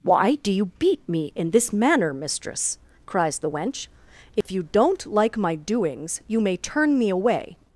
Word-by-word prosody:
"Why 185 +9 +5
do 275 -9 -2
you 200 +2 +1
beat 360 0 +1
me 160 -4 -3
in 165 -1 -3
this 230 0 +4
manner, 210 - +3
mistress?" 140 +1 -3 0.2
cries 165 -7 -1
the 155 - -3
wench. 190 - -5 0.5
"If 210 -3 -2
you 190 0 -2
don't 230 - +2
like 215 +2 +1
my 170 -5 0
doings, 160 - -3
you 225 +1 0
may 190 -4 0
turn 295 +1 +2
me 220 -4 +2
away. 190 +5 0
205 Hz, 180 wpm, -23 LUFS, 165-235 Hz, 0.5 s, Why